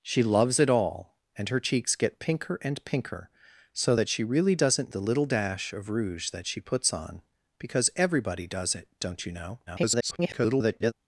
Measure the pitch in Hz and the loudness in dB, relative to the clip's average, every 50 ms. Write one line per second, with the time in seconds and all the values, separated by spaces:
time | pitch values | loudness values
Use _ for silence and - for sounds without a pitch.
0 | _ - - 131 117 113 104 104 117 127 127 151 151 131 127 117 98 82 85 - | _ 0 2 2 4 6 6 6 4 4 4 4 4 6 6 4 4 2 -2 -6
1 | - _ _ _ _ _ _ - 101 101 127 127 - - - 123 - - - - | -14 _ _ _ _ _ _ -8 -6 -2 -2 -2 0 0 0 0 0 0 0 2
2 | 117 107 - _ - - 160 156 - - 180 - - 135 143 - _ - - 135 | 0 0 0 _ -2 -2 -2 -2 -2 -6 -6 -4 -4 -6 -6 -6 _ -2 -2 -2
3 | - - - 87 - - _ _ - - - - _ _ _ - - - 123 110 | -2 -4 -10 -10 -12 -14 _ _ -20 -20 -20 -20 _ _ _ -2 2 4 4 4
4 | 107 - - - 113 113 127 156 185 196 190 160 151 135 - - 127 - - 101 | 4 0 0 -2 -2 0 2 2 2 2 4 4 4 2 4 0 -2 -4 -6 -4
5 | 98 107 120 143 147 135 135 110 104 98 95 92 - - 98 101 101 107 107 117 | 0 0 2 2 2 2 0 0 0 -2 -4 -6 -8 -8 -8 -10 -6 -4 -2 -2
6 | 110 95 87 82 - - - 87 85 - - 107 - - 127 127 - - - 82 | -2 -2 -4 -6 -8 -8 -8 -8 -8 -8 -8 -8 -6 -4 -4 0 0 -2 -2 -2
7 | 80 85 85 92 _ _ _ _ _ _ _ _ - - - 135 120 - - - | -8 -10 -12 -14 _ _ _ _ _ _ _ _ -14 -2 0 2 2 2 2 2
8 | 180 180 170 139 110 98 87 90 87 87 - 95 90 90 - 85 - _ _ _ | 2 2 2 0 0 0 -6 -6 -6 -6 -6 -4 -2 -4 -4 -6 -8 _ _ _
9 | - 90 90 - - 90 87 85 85 90 110 - _ - 87 90 - 107 - 120 | -6 -6 -6 -6 -8 -10 -8 -8 -10 -10 -12 -12 _ -14 -2 -2 0 2 2 0
10 | - - - - 175 - - - 123 113 127 135 110 110 104 _ - - - _ | 0 -2 -2 -2 -2 -2 0 0 2 2 4 4 4 2 2 _ -2 -2 -2 _
11 | _ | _